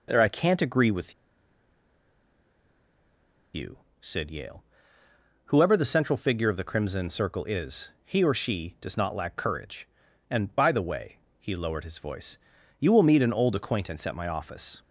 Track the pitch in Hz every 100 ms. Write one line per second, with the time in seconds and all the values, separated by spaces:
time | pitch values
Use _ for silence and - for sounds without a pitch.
0 | - 123 110 - 170 180 147 127 117 92
1 | - - _ _ _ _ _ _ _ _
2 | _ _ _ _ _ _ _ _ _ _
3 | _ _ _ _ _ 80 60 - _ _
4 | - 92 76 78 64 - _ _ _ _
5 | _ _ _ _ - 147 175 208 139 160
6 | 151 139 143 113 113 92 92 110 104 95
7 | 87 - 98 95 87 98 69 - - _
8 | _ 190 175 127 - 92 82 - - -
9 | 98 95 87 - - 78 - - - _
10 | _ _ _ 120 101 - 147 127 85 69
11 | 52 - _ _ - 87 82 78 80 80
12 | 76 67 - - _ _ _ _ 151 226
13 | 156 151 120 104 123 104 - 107 90 80
14 | - 71 87 80 - - - - _